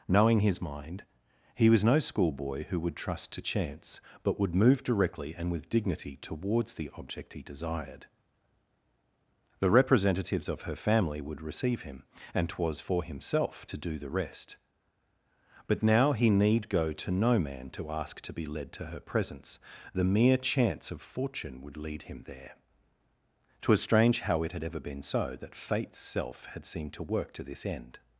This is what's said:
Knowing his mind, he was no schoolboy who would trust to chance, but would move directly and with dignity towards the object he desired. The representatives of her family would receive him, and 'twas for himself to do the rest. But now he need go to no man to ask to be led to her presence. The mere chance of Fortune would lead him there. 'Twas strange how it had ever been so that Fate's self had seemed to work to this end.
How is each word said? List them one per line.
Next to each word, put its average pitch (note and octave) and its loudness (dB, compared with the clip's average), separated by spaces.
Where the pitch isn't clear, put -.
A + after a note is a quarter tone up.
Knowing G#2+ 6
his G2+ 2
mind, D2+ -8
he A2+ 6
was A2 8
no B2 6
schoolboy C#2+ 0
who F2+ -2
would E2 -2
trust - -6
to - -8
chance, - -4
but - 2
would F#2 0
move A#2+ 6
directly E2+ 0
and F2 -2
with E2 -4
dignity F2+ -2
towards G2+ -4
the D2 -6
object - -12
he D2+ -12
desired. D2+ -8
The F#2+ 4
representatives G2 4
of D#2+ -4
her D2+ -6
family F2+ 2
would D2 -8
receive A2+ -4
him, C2+ -12
and F2 2
'twas D#2+ -2
for F2 -2
himself D#2+ -4
to - -8
do D#2 -4
the C#2+ -8
rest. - -6
But - 0
now A2+ 6
he A2+ 4
need G#2+ 4
go D#2+ 2
to - -6
no A2 4
man C2+ -4
to D#2 -8
ask D#2 -4
to - -10
be D#2 -6
led D2 -8
to E2 -8
her D2+ -10
presence. D2+ -4
The F#2 2
mere A2+ 6
chance A#2+ 0
of D#2+ -8
Fortune D#2 -8
would D2 -12
lead D2+ -6
him B1+ -12
there. C2+ -14
'Twas G#2+ 6
strange A#2 4
how E2 0
it E2 -4
had E2+ -4
ever D#2+ -4
been C#2+ -8
so C#2+ -2
that - -12
Fate's - -4
self - -6
had - -12
seemed D2+ -6
to - -10
work E2+ -4
to - -10
this C#2 -10
end. B1+ -6